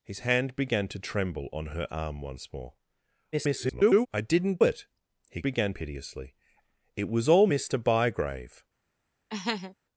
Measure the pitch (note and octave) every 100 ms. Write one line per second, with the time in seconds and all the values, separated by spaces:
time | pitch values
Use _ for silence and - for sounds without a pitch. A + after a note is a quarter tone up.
0 | - G2+ B2 B2 C3 - C3+ A2 G2 G2+
1 | - G#2 F#2 D2 C2+ D2+ D2+ D#2 E2 D#2
2 | D#2 D2 C#2 C2 - C#2 B1+ _ _ _
3 | _ _ _ D3+ D3 C3+ C3 - G#3+ G3+
4 | B3 G#2+ A2 E3+ F#3+ F#3 D#3+ - - _
5 | _ _ _ F2 C3+ C3 G2+ F#2 D2+ C#2
6 | - C#2 C2 _ _ _ _ _ _ -
7 | G2 A2+ A#2+ F3 G#3 C#3+ - B2+ A2+ A2+
8 | A#2+ - D2 C2 B1 - _ _ _ _
9 | _ _ _ G#3+ F#3 G#3+ F#3 - _